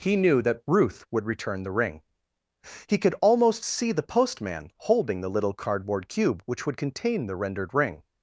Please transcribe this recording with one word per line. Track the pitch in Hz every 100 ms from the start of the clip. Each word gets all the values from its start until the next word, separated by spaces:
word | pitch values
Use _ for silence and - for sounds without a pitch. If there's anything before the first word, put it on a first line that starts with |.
He | 185
knew | 202 185 131
that | 117 113
Ruth | - 196 123 - -
would | 113 104
return | 110 - 95
the | 95
ring. | 98 110 78 _ _ _ _ _ _ - - -
He | 208
could | 196 -
almost | 202 240 233 226
see | - - 233
the | 160
postman | - 240 247 - 101 82 82 _
holding | - 233 131 92
the | 95
little | 101 101
cardboard | 98 - 101 98 101 90
cube | - 151 90 -
which | -
would | - 131
contain | 143 - 233 226 107
the |
rendered | 92 98 98 90
ring. | 139 135 78 _ _